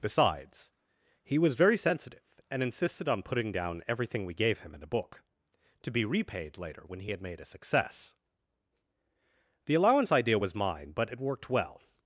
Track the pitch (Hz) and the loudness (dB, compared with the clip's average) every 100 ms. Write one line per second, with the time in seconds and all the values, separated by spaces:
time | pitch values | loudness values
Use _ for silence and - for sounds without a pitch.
0 | 107 - 113 76 67 - - _ _ _ | 0 4 4 2 -12 -20 -20 _ _ _
1 | _ _ - 143 165 123 185 233 170 180 | _ _ -2 2 2 6 6 6 0 -2
2 | - - _ _ _ 131 127 - 170 - | -8 -20 _ _ _ -2 -2 -2 -4 -2
3 | 160 107 - 120 113 92 87 82 - 120 | -2 -2 0 -2 -2 -2 -4 -4 -4 -2
4 | 120 113 92 82 110 104 80 73 78 117 | -2 -4 -6 0 0 0 -6 -16 -4 -4
5 | - - _ _ _ _ _ _ - 120 | -4 -18 _ _ _ _ _ _ -2 0
6 | 107 190 - 95 78 90 90 - - 92 | 0 0 -2 -6 -8 -8 -10 -10 -12 -10
7 | 101 95 92 82 - - - 143 - - | -6 -6 -6 -10 -12 -16 0 0 0 -10
8 | - _ _ _ _ _ _ _ _ _ | -16 _ _ _ _ _ _ _ _ _
9 | _ _ _ _ _ _ - 156 202 277 | _ _ _ _ _ _ 0 4 6 6
10 | 247 143 113 107 95 104 98 78 73 85 | 6 4 4 2 2 0 -2 -2 -6 -4
11 | 113 123 135 135 - 123 85 - _ _ | -4 -2 -6 -6 0 0 0 -10 _ _